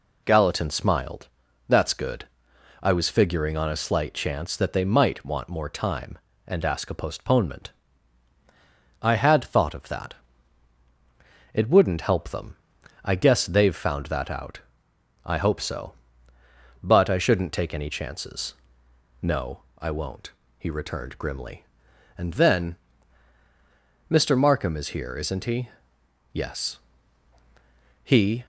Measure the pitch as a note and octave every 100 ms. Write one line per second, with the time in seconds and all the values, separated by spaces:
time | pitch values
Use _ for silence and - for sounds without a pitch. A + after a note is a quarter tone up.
0 | _ _ - G#2+ F#2+ - D#2 - G2+ D2+
1 | B1+ - - _ _ _ - A#2+ - -
2 | C2 A1+ - _ _ _ _ - G2 F2+
3 | - - F#2+ E2+ D#2 D#2 D#2 D2+ - E2
4 | D2+ - F2+ D2 E2 - F#2+ F#2+ F#2+ A#2+
5 | A2+ - C#2 D2 - E2 D2 - G#2 D#2
6 | D#2 D2+ _ _ - F2 D#2+ C#2+ - F#2
7 | D#2 - - B2+ F2 - - _ _ _
8 | _ _ _ _ _ _ _ _ _ _
9 | A2+ A2+ C#3 D#3 - A2+ D2+ D2 - -
10 | - - _ _ _ _ _ _ _ _
11 | _ _ _ _ _ - A2 F3+ C3 E2+
12 | - F2+ - G#1 G#1 - _ _ - _
13 | - F#2 C#3 B2 - F#2 G#2 E2+ - C#2+
14 | C#2+ D2 C2+ C#2+ C2+ - _ _ _ _
15 | _ _ - E2+ G2 G2+ - - G1+ -
16 | _ _ _ _ _ _ - _ F2+ G#2
17 | F#2+ F#2 - G2+ F2+ - F2 D#2 D2 -
18 | C2+ - - - - - _ _ _ _
19 | _ _ E2+ D2 B1+ - _ _ D#2+ D2+
20 | C#2+ - - _ _ _ E2+ D2+ D2 D2
21 | B1+ - D2+ C2+ A#1+ - _ _ _ _
22 | _ - F2 E2+ D#3+ F#2 E2+ E2 _ _
23 | _ _ _ _ _ _ _ _ _ _
24 | _ D#3+ - C3 C#3+ C3+ F2+ D#2 C#2+ D#2
25 | B1 B1+ D2+ F#2+ B2 A#2+ A#2+ _ _ _
26 | _ _ _ - C#2+ - - - _ _
27 | _ _ _ _ _ _ _ _ _ _
28 | - B2+ G2+ A#2